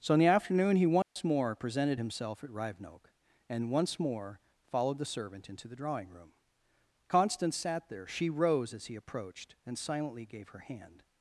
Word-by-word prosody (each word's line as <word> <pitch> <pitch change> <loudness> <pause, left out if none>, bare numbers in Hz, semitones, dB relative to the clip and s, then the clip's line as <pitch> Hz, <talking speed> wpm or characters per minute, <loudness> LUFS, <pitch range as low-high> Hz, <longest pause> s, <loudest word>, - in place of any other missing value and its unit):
So, 155 - +4
in - - +8
the 170 +2 +9
afternoon 195 -1 +4
he 180 -2 +6
once 185 +2 +2
more 140 -9 +2
presented 135 +4 -1
himself 115 +2 -6
at 145 - -11
Rivenoak, 105 -3 -9 0.4
and 115 -1 -3
once 155 +9 +1
more 105 - -4 0.3
followed 130 +2 +1
the 145 - -4
servant 100 -7 -7
into 100 +4 -13
the 125 - -14
drawing 140 -7 -5
room; 85 -3 -21 0.7
Constance 180 - +3
sat 165 -2 -3
there; 95 -1 -11
she 170 -1 -1
rose 150 -7 +2
as 110 - -10
he 120 - -10
approached, 105 -3 -10
and 120 -1 -7
silently 150 -7 -4
gave 105 -3 -15
her - - -17
hand. - - -15
130 Hz, 180 wpm, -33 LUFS, 110-165 Hz, 0.7 s, the